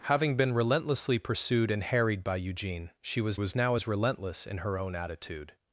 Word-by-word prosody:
Having 145 0 +3
been 130 -2 +3
relentlessly 130 +1 +3
pursued 115 -1 +1
and 105 -2 -1
harried 105 0 +1
by 95 -1 -2
Eugene, 90 -2 -5
she 120 - -1
was 105 -2 0
was 100 -2 -1
now 125 0 +2
as 115 - 0
relentless 105 -5 0
in 100 -2 -7
her 95 +1 -3
own 95 -1 -5
attitude. 85 -3 -6
105 Hz, 190 wpm, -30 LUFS, 95-120 Hz, -, Having